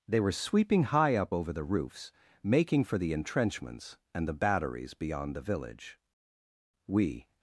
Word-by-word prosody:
They 115 +2 +3
were 100 -3 +2
sweeping 210 - +3
high 150 -2 +4
up 95 -5 0
over 85 -1 -2
the 80 -2 -6
roofs, 65 -3 -4 0.3
making 145 - +4
for 105 - -1
the 85 -4 -1
entrenchments 60 -5 -3 0.2
and 80 -2 -2
the - - -2
batteries 75 -9 -1
beyond 70 -3 -6
the - - -7
village. - - -7 0.9
We 100 +2 0
95 Hz, 155 wpm, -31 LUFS, 75-125 Hz, 0.9 s, high